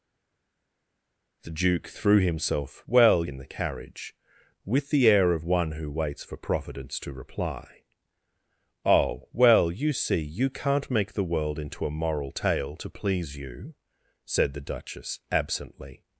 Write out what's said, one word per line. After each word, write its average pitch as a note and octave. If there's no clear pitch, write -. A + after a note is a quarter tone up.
The E2
Duke F2
threw G#2
himself D#2+
well G#2+
in C#2
the C2+
carriage -
with B2+
the C3
air F#2+
of D#2+
one E2+
who D#2
waits D2+
for -
Providence C#2+
to D2+
reply. C2+
"Oh, D2
well, G#2+
you C3
see, F#2+
you E2+
can't C#3+
make G#2+
the G2+
world D#2
into D2+
a D2
moral D#2
tale D2+
to -
please F2
you," C#2+
said D2
the C#2+
Duchess, -
absently. C#2+